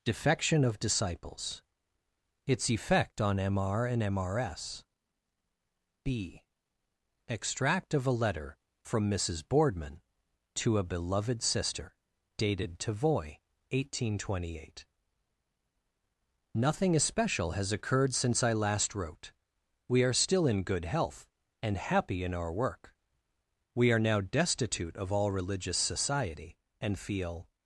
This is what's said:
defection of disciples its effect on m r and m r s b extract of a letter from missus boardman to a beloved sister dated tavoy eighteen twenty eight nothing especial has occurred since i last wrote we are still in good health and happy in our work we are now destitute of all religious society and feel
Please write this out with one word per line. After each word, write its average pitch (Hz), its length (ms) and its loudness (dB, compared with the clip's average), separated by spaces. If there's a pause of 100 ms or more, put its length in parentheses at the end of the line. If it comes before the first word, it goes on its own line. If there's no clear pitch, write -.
defection 147 600 2
of 113 140 0
disciples - 800 -4 (840)
its 131 240 2
effect 120 500 2
on 101 160 2
m 98 220 2
r 98 260 0
and 120 160 0
m 98 160 0
r 95 220 -2
s - 440 -8 (1200)
b 110 400 -4 (840)
extract 135 680 -2
of 135 140 2
a 127 100 4
letter 87 400 -2 (240)
from 107 260 0
missus 90 360 0
boardman 90 580 0 (540)
to 110 240 2
a 98 40 0
beloved 95 600 -2
sister - 500 -2 (420)
dated 101 440 -2
tavoy 110 640 0 (280)
eighteen 131 480 -2
twenty 90 340 -4
eight 80 340 -14 (1700)
nothing 156 400 4
especial 143 560 0
has 98 200 -2
occurred 127 440 2
since 120 260 2
i 120 120 2
last 104 420 0
wrote - 380 -8 (540)
we 123 160 4
are 127 100 2
still 180 340 2
in 101 160 2
good 87 220 -2
health 113 420 -4 (340)
and 104 160 0
happy 101 460 0
in 90 100 -2
our 85 180 -4
work 113 440 -6 (800)
we 120 160 6
are 113 80 4
now 110 200 4
destitute 101 760 -2
of 95 140 -4
all 101 180 2
religious 95 480 -2
society 92 800 -2 (220)
and 104 180 -2
feel 87 520 -6 (160)